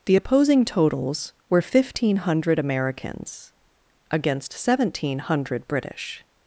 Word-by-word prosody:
The 190 Hz, -, +5 dB
opposing 270 Hz, +6 st, +5 dB
totals 150 Hz, -, -1 dB, 0.2 s
were 175 Hz, -1 st, +5 dB
fifteen 235 Hz, -1 st, +2 dB
hundred 160 Hz, -3 st, 0 dB
Americans 130 Hz, -3 st, -5 dB, 0.6 s
against 140 Hz, -4 st, -2 dB
seventeen 200 Hz, -, -1 dB
hundred 140 Hz, -5 st, -3 dB
British. -, -, -6 dB
160 Hz, 100 wpm, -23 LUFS, 140-205 Hz, 0.6 s, The